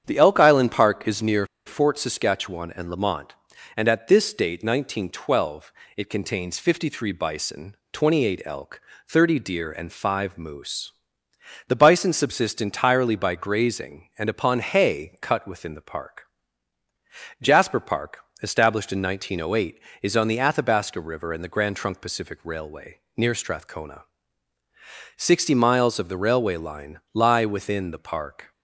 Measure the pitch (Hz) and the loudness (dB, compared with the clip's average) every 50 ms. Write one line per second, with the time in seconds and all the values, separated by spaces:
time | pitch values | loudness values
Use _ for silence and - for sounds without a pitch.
0 | _ - 98 139 151 190 196 - 156 151 147 135 127 113 - - 113 104 101 - | _ -4 4 6 6 6 8 8 8 8 8 8 4 2 4 4 4 4 4 0
1 | - 110 104 - 110 110 107 104 98 - _ _ _ - - - 147 147 139 - | -2 -4 -2 0 0 0 0 0 -2 -4 _ _ _ -14 -2 2 2 2 2 -2
2 | - 120 - - - 107 95 - - - 92 82 85 85 - 95 87 85 87 90 | -6 -6 -4 0 0 0 0 0 -4 -10 -8 -8 -10 -10 -8 -10 -8 -8 -4 -2
3 | 101 101 87 73 69 - - _ _ _ - - - - - - 110 113 113 110 | 0 0 0 -2 -8 -14 -20 _ _ _ -20 -20 -20 -12 -6 0 2 2 2 2
4 | - - 190 214 208 - - - 101 85 87 85 - 110 117 143 139 - - 113 | 4 4 4 4 4 0 -2 -2 -2 -2 -2 -4 -2 -2 0 -2 -2 -4 -6 -6
5 | 95 85 - - - - 135 113 87 76 76 78 - - _ - - _ _ - | -6 -6 -8 -10 -2 0 2 2 2 -2 -6 -12 -16 -20 _ -20 -20 _ _ -10
6 | 101 _ - 101 92 - 104 95 90 90 - - - 175 160 - - 143 - - | -8 _ -6 -6 -4 -4 -6 -6 -4 -6 -10 -2 -2 -2 0 0 -4 -8 -6 -4
7 | 117 104 90 87 85 78 78 76 - - 76 73 78 95 - _ _ _ - - | -6 -6 -4 -4 -6 -6 -4 -6 -8 -10 -10 -12 -14 -16 -18 _ _ _ -4 0
8 | 151 156 165 156 127 104 92 - - - 71 69 71 _ - - _ - - - | 2 2 2 2 2 0 -2 -4 -8 -10 -10 -10 -10 _ -20 -20 _ -20 -20 -20
9 | _ _ - 160 170 165 165 131 104 - 90 85 82 78 78 - 85 85 - - | _ _ 4 4 6 6 4 2 -2 -4 -4 -4 -4 -6 -6 -8 -10 -10 -10 -4
10 | - 101 98 95 101 92 - 85 82 78 73 71 69 - - - - - _ _ | -2 0 0 0 -2 -4 -6 -10 -12 -10 -12 -12 -12 -10 -10 -10 -12 -12 _ _
11 | _ _ _ _ _ _ _ _ _ - - - - _ 127 113 147 156 175 170 | _ _ _ _ _ _ _ _ _ -20 -20 -20 -4 _ 4 8 8 8 8 6
12 | - 185 160 - 147 127 - - 120 107 - - 110 101 - - - 127 127 131 | 2 -2 0 0 -2 -2 0 -2 -2 -2 -2 -4 -4 -4 -2 0 2 2 2 2
13 | 127 117 110 92 98 92 87 85 - 98 104 110 120 120 110 - - 69 73 82 | 2 0 0 0 0 -2 -2 -4 -4 -4 0 0 0 0 -2 -6 -12 -14 -14 -20
14 | - _ _ - 107 104 - - - 127 127 120 110 - - 190 190 123 80 71 | -20 _ _ -6 -4 -4 -4 0 0 0 0 0 -4 0 2 2 2 2 0 -2
15 | 76 78 _ _ - - 123 110 - 101 90 - - 85 78 73 _ - - 80 | -8 -12 _ _ -2 -2 -2 -2 -2 -10 -14 -10 -10 -12 -12 -12 _ -10 -10 -10
16 | 69 - _ - - _ _ _ _ _ _ _ _ _ _ _ _ _ _ _ | -10 -10 _ -20 -20 _ _ _ _ _ _ _ _ _ _ _ _ _ _ _
17 | _ _ - - - - - _ - 131 143 170 190 - - 117 - - - 71 | _ _ -20 -20 -20 -20 -20 _ 4 6 6 6 6 4 -2 -4 -2 -2 -4 -4
18 | 76 - - - _ _ _ _ - 104 - - 113 113 107 110 - - 98 98 | -4 -10 -16 -20 _ _ _ _ -10 -2 2 4 4 4 4 0 -4 -4 -4 -2
19 | 95 92 98 95 - - 101 85 80 82 101 113 98 80 - _ _ - - - | -2 -2 -4 -6 -6 -6 -6 -4 -2 -2 0 0 -2 -2 -6 _ _ -20 -12 -6
20 | - 104 98 117 110 110 113 120 131 143 - - 127 117 110 107 101 - - 92 | -6 0 0 0 0 2 0 2 0 0 0 0 0 2 0 0 0 -4 -10 -10
21 | 80 80 80 78 - 82 82 80 87 87 - 107 104 104 101 - - 101 92 _ | -8 -8 -10 -8 -6 -6 -6 -6 -8 -6 -2 0 0 0 -2 -2 -4 -6 -6 _
22 | - 90 - - 90 - 80 _ _ 82 82 80 78 73 76 73 - - - _ | -10 -10 -8 -8 -10 -10 -12 _ _ -8 -8 -8 -8 -10 -14 -16 -16 -18 -20 _
23 | _ _ _ - 117 120 117 - - - 82 78 - - - - 78 73 69 71 | _ _ _ -2 0 0 0 -4 -6 -6 -8 -8 -8 -12 -12 -12 -12 -12 -16 -20
24 | - _ _ _ _ _ _ _ _ _ _ _ _ _ _ _ - - - - | -20 _ _ _ _ _ _ _ _ _ _ _ _ _ _ _ -20 -20 -20 -20
25 | - - _ - - - 175 - - - 139 123 117 120 123 127 123 120 107 - | -20 -20 _ -6 2 2 2 2 4 2 4 4 6 4 6 4 4 2 2 -2
26 | 95 87 92 90 98 110 123 127 117 101 87 82 80 80 73 73 71 73 80 - | -6 -6 -6 -2 0 2 2 2 0 -2 -4 -4 -6 -10 -12 -12 -14 -16 -18 -20
27 | _ _ _ 110 113 117 120 117 113 107 104 98 - - 104 101 95 87 80 78 | _ _ _ 2 4 4 4 4 2 0 -2 -4 -4 -4 -4 -4 -4 -6 -8 -10
28 | _ - 80 80 76 69 _ - - _ _ _ | _ -8 -6 -6 -6 -10 _ -20 -20 _ _ _